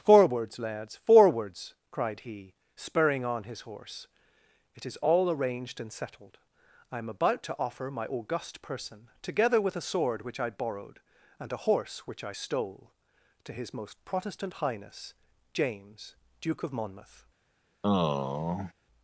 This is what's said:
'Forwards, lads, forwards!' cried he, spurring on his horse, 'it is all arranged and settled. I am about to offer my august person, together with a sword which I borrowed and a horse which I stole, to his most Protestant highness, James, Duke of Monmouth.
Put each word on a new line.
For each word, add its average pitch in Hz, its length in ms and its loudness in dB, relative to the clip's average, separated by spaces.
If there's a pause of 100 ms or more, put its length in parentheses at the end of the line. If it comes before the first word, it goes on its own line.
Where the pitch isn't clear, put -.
'Forwards, 139 540 8
lads, 110 380 -8
forwards!' 139 800 6 (160)
cried 113 300 -4
he, 101 340 -14 (200)
spurring 143 480 0
on 120 200 -4
his 113 180 -12
horse, - 460 -16 (680)
'it - 100 -18
is 127 140 -10
all 180 320 2
arranged 127 500 -4
and 110 140 -10
settled. - 460 -12 (520)
I 127 60 -8
am 113 100 -8
about 160 360 0
to - 160 -8
offer 131 320 -6
my 120 160 -6
august 135 560 -8
person, 117 480 -12 (120)
together 220 380 2
with 196 160 -2
a 170 60 -6
sword 123 400 -2
which 120 180 -10
I 120 100 -2
borrowed 110 500 -8 (380)
and 120 140 -10
a 120 140 -6
horse 107 340 0
which - 240 -12
I 104 80 -6
stole, 101 600 -6 (500)
to - 100 -14
his 117 220 -10
most 110 300 -12
Protestant 190 500 -6
highness, 107 600 -6 (380)
James, 107 640 -4 (260)
Duke 160 220 -4
of 120 100 -6
Monmouth. 107 520 -8 (1800)